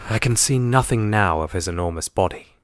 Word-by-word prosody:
I 110 0 0
can 120 +1 0
see 130 +4 +4
nothing 125 -3 +1
now 100 -7 +2
of 80 - -7
his 90 0 -4
enormous 85 -2 -4
body. - - -4
105 Hz, 205 wpm, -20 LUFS, 85-120 Hz, -, see